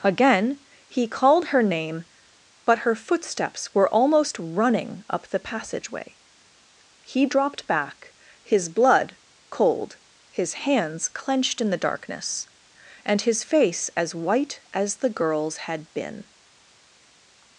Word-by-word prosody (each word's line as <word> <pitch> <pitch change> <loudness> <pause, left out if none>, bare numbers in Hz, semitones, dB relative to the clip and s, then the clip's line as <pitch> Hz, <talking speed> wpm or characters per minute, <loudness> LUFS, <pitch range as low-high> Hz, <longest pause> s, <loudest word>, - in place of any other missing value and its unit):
Again 245 +5 +4 0.3
he 245 -3 -1
called 280 +9 +5
her 260 -4 +4
name, 165 -4 -2 0.6
but 230 -1 +5
her 230 -2 +1
footsteps 335 +9 -4
were 200 -2 +5
almost 295 +6 +4
running 210 +4 -1
up - - -4
the - - -2
passageway. - - -9 0.8
He 265 +2 +1
dropped 275 +1 0
back, - - -3 0.3
his 200 -6 +2
blood 230 +10 +4 0.3
cold, 450 -3 0 0.3
his - - -3
hands 220 - 0
clenched 265 -1 -1
in 215 -4 0
the 175 - 0
darkness, - - -4 0.6
and 205 -1 +1
his 230 -2 +1
face 280 - +2
as 170 -1 -1
white 215 - -1
as 200 +1 -1
the 260 - 0
girl's 160 -6 -2
had 160 -1 -8
been. - - -8
230 Hz, 125 wpm, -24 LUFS, 175-270 Hz, 0.8 s, called